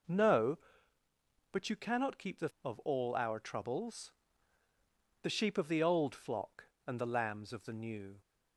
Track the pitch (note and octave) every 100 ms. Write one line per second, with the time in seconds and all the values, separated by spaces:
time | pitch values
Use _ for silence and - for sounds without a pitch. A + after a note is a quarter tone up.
0 | - F#3 A3 C3+ A2+ E3+ - - _ _
1 | _ _ _ _ _ G3 - G#3+ - A#3+
2 | C4+ - F#3+ - D#3 _ C3 G#2+ - C3
3 | B2 A#2+ A#2 A2 - A2+ G2+ C#3 A#3 -
4 | - _ _ _ _ _ _ _ _ _
5 | _ _ F3+ - G#3+ G3 D#3 E3 E3 F3
6 | C#3+ - - A2 - - - _ - A#2+
7 | A#2+ A#2+ A2+ G#2 G#2 A#2 - A2 A2+ G#2+
8 | G2 G2 _ _ _